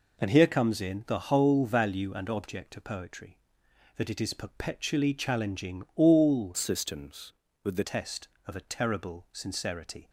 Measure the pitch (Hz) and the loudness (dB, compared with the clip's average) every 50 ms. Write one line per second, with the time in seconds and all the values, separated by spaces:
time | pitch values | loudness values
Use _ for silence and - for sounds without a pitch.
0 | _ _ _ _ - 98 107 151 165 165 - 139 120 113 107 104 98 92 95 101 | _ _ _ _ -2 6 8 8 8 8 6 2 2 2 0 0 -4 -6 -6 -8
1 | 113 - - 95 - - 143 139 139 143 143 139 135 110 117 117 110 104 95 95 | -4 -4 -4 -4 0 0 2 4 6 6 4 4 2 2 2 2 2 2 0 -4
2 | 98 95 101 104 95 101 113 104 - - - 95 - _ - - _ - 110 92 | -4 -4 -6 -8 -6 -4 -4 -6 -6 -8 -12 -12 -12 _ -18 -16 _ -10 -10 -10
3 | 90 - - - 101 95 - _ _ _ _ _ _ _ _ _ _ _ _ - | -10 -12 -16 -18 -18 -20 -20 _ _ _ _ _ _ _ _ _ _ _ _ -6
4 | 113 113 107 - 110 101 - - - 101 _ _ - 165 160 _ - - - 147 | -6 -6 -4 -4 -4 -6 -6 -10 -12 -14 _ _ -8 -8 -8 _ -6 -2 0 0
5 | 143 143 139 143 - - 127 113 107 104 95 92 101 92 92 92 101 _ _ - | 0 0 0 -2 -2 -2 -2 -2 -2 -4 -6 -6 -8 -10 -10 -10 -14 _ _ 6
6 | 160 165 165 156 156 151 143 123 104 90 90 - - - 95 - - - - 73 | 8 8 10 8 8 6 4 2 -2 -4 -6 -6 -2 -2 -2 -2 -2 -6 -8 -10
7 | 71 69 - - - - _ _ _ _ _ _ _ 104 92 92 98 - - 113 | -12 -14 -16 -18 -20 -20 _ _ _ _ _ _ _ -4 -2 -2 -4 -2 -4 -8
8 | - - - - - _ _ _ _ - 85 95 - _ - - 123 117 107 92 | -8 -8 -12 -14 -14 _ _ _ _ -12 -12 -12 -10 _ -6 -4 -2 -2 -2 -4
9 | - 92 85 85 - _ _ - - 98 87 - - 104 87 85 78 - - 82 | -6 -10 -10 -12 -16 _ _ -10 -10 -8 -8 -6 -6 -6 -6 -6 -10 -14 -16 -16
10 | 78 _ | -16 _